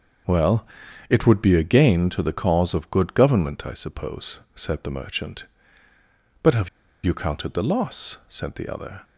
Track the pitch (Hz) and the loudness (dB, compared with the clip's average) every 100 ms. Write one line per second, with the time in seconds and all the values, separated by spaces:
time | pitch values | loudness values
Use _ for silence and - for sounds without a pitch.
0 | _ _ - 87 80 113 - - - - | _ _ -2 2 2 0 -4 -20 -20 -20
1 | - 120 - 107 98 87 78 123 147 85 | -2 2 4 4 6 4 4 4 6 4
2 | 87 - 78 - 98 82 90 85 - 98 | 2 0 -4 -2 2 2 2 -2 -2 -2
3 | 90 - 139 120 73 71 - - - - | 0 4 4 4 0 -6 -10 -10 -10 -10
4 | - - - - _ - - 78 - 67 | -10 -10 -12 -14 _ -12 -6 -6 -6 -8
5 | 64 - 80 - - _ _ _ _ _ | -8 -10 -10 -14 -20 _ _ _ _ _
6 | _ _ _ _ 165 120 95 _ _ _ | _ _ _ _ 2 2 -4 _ _ _
7 | 87 82 82 73 73 - 110 226 220 - | -4 -2 -4 -6 -6 -4 -2 -2 -4 -6
8 | - - _ - - - - - - 95 | -10 -12 _ -8 -8 -8 -10 -10 -12 -16
9 | - | -20